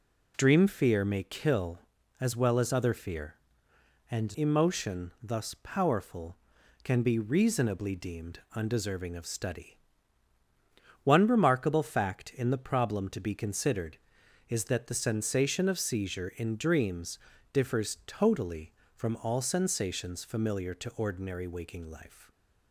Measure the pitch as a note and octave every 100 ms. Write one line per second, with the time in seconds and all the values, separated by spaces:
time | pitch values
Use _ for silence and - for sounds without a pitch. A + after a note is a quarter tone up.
0 | _ _ _ - C3+ D3+ F#3+ - C3 G#2+
1 | G2+ G2+ - - D#3 A#2 F2 E2+ _ _
2 | _ _ B2+ A#2+ B2 A#2+ A#2 C3 B2 A2
3 | - D#2+ D2+ _ _ _ _ _ _ _
4 | _ A#2 A2 F#2+ D3+ D3+ E3 - - F2+
5 | F2 _ G#2 A2+ - - - - F3 G#2+
6 | - F2 E2 - _ _ _ _ - B2
7 | A#2+ A2+ G#2+ D#3 A3+ G#3 A#2 F#2 G2+ F#2
8 | F#2 E2 E2 F2 _ A2+ A2 A#2 G2+ F#2+
9 | F2+ F2 D#2+ - F#2+ D#2+ - _ _ _
10 | _ _ _ _ _ _ _ _ - -
11 | - D#3 G#3+ A#3+ D3+ B2+ D#3 D3+ C#3+ B2
12 | G2 F#2 - - A#2+ C3+ - C3 A#2 G#2
13 | F#2+ A#2+ G#2 G2 G#2 G2 D3 G#2 D#2+ -
14 | _ _ _ _ _ A#2 - A#2+ - A#2+
15 | B2 A2 - C3 C#3 - F#3 F#3 - A#2
16 | F#2+ - F2+ - A2+ A2 D#3 E3+ G#2 F2
17 | E2+ - - - _ C#3 B2+ A#2 G#2 -
18 | - - G#3+ F#3+ F2+ E2 D#2 _ _ _
19 | A2+ A2+ A2+ B2 B2+ F3+ F#3 - F#2+ -
20 | F2+ F2 - A2+ A2 G2+ F2+ F2 A#2+ -
21 | G#2+ F#2 F#2+ F2+ F2+ F2 E2 F2 D#2+ D#2
22 | - - - _ _ _ _